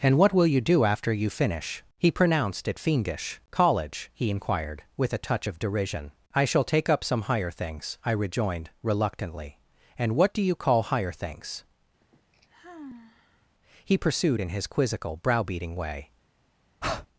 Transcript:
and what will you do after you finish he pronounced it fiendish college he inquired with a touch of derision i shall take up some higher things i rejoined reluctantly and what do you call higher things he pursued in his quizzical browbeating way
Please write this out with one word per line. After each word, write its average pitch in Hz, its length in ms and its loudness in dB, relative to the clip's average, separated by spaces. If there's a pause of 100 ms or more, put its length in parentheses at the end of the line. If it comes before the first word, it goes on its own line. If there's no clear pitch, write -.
and 135 140 6
what 196 160 6
will 180 140 6
you 135 140 4
do 160 220 4
after 104 300 2
you 107 160 0
finish 90 540 -4 (160)
he 175 100 6
pronounced 156 580 2
it 101 120 -4
fiendish 107 600 -2 (120)
college 113 640 0
he 113 160 0
inquired 80 500 -4 (160)
with 131 160 0
a 110 60 -4
touch - 280 -2
of 87 140 -4
derision 95 520 -2 (220)
i 143 120 4
shall 135 180 2
take - 240 0
up 151 160 2
some 117 200 -2
higher 98 280 -2
things 78 500 -10
i 120 100 -2
rejoined 98 580 -2 (120)
reluctantly 95 800 -4 (380)
and 113 180 0
what 180 160 4
do 214 100 -2
you 185 140 0
call 117 280 2
higher 101 280 -2
things - 540 -12 (2250)
he 196 100 4
pursued 143 460 0
in 92 80 -2
his 98 200 -4
quizzical 104 500 -2
browbeating 90 580 -2
way 76 360 -6 (1080)